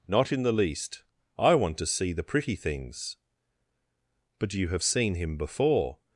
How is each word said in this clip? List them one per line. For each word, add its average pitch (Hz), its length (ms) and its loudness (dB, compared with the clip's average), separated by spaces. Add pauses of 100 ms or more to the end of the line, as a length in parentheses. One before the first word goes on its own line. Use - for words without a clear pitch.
"Not 110 240 2
in 135 120 0
the 123 80 4
least. 101 520 0 (360)
I 156 160 6
want 87 240 2
to 80 80 -4
see 90 260 -2
the 82 100 -4
pretty 139 340 -2
things." 67 600 -6 (1200)
"But 101 160 -2
you 95 140 0
have 87 160 -2
seen 110 320 0
him 80 220 -4
before." 82 640 0 (160)